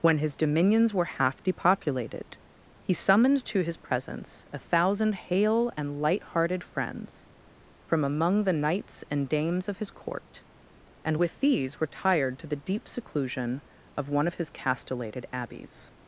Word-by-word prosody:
When 165 -1 +6
his 150 -1 -1
dominions 200 +9 +4
were 175 -2 0
half 130 +1 +1
depopulated, 165 - 0 0.4
he 185 - +1
summoned 235 - +5
to 200 - 0
his 170 -2 -1
presence 130 -1 -5
a - - -6
thousand 200 +5 +2
hale 215 +5 +2
and 145 -1 -4
light 160 +7 +2
hearted 170 +2 0
friends - - -7 0.6
from 160 -3 +2
among 165 +9 +2
the 190 - +3
knights 155 +5 -2
and 140 -2 -1
dames 170 +5 0
of 200 - -4
his 210 -1 -5
court, - - -10 0.6
and 160 -1 +1
with 175 +1 0
these 160 - +1
retired 155 -5 +1
to 165 - -11
the 150 -1 -3
deep 185 +9 -4
seclusion 130 - -3 0.3
of 145 -1 -4
one 145 +2 +2
of 175 - -1
his 170 -3 -4
castellated 125 -2 -4
abbeys. 125 -2 -9
165 Hz, 155 wpm, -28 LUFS, 145-195 Hz, 0.6 s, When